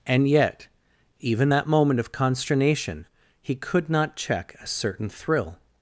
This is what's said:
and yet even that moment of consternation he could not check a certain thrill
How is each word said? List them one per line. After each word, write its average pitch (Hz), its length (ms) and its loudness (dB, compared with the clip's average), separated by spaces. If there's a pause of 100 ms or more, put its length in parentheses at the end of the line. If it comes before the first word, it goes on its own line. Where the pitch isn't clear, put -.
and 131 220 4
yet 143 400 2 (520)
even 123 320 2
that 143 180 2
moment 147 320 4
of 117 120 -6
consternation 131 920 0 (360)
he 139 140 -4
could 156 360 -2
not 156 260 0
check - 460 -6
a - 60 -14
certain 104 420 -6
thrill 107 460 -4 (260)